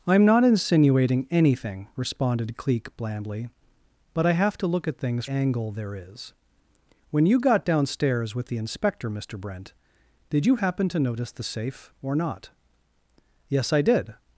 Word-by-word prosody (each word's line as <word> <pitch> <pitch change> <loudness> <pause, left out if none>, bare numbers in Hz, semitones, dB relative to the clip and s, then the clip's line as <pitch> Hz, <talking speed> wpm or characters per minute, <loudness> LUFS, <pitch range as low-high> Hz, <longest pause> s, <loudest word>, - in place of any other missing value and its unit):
"I'm 195 +3 +7
not 225 +3 +7
insinuating 140 - +4
anything," 130 - +1
responded 120 -2 -3
Cleek 120 -5 -3
blandly, 110 +1 -7 0.7
"but 165 0 +1
I 175 - +5
have 200 +4 +1
to 190 - -2
look 175 -1 -2
at 155 - -3
things 120 -2 -4
angle 130 -5 -2
there 100 -1 -8
is. 95 -1 -13 0.8
When 150 +1 +3
you 235 +8 +5
got 245 -5 +3
downstairs 135 - 0
with 125 0 -6
the 120 - -5
inspector, 115 - -3
Mister 105 +1 -9
Brent, 95 -2 -12 0.6
did 150 +9 +1
you 260 0 +5
happen 190 -1 -1
to 170 - -3
notice 120 -3 -2
the - - -12
safe 120 +4 -7
or 135 +1 -3
not?" 165 +1 -4 1.0
"Yes, 140 +2 0
I 145 - +5
did. 240 +7 +2
135 Hz, 160 wpm, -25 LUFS, 115-170 Hz, 1.0 s, I'm